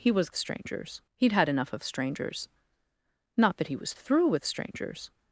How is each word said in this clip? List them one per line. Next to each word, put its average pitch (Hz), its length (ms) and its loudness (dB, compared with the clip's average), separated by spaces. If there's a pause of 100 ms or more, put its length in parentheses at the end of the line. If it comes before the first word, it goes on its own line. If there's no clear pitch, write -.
He 240 100 4
was 190 220 2
strangers. - 640 -8 (160)
He'd 247 160 4
had 196 160 4
enough 135 240 0
of 110 100 -8
strangers. - 680 -6 (880)
Not 214 180 4
that - 120 -4
he 139 100 -4
was - 160 -8
through 330 340 2
with 175 160 2
strangers. - 680 -8 (220)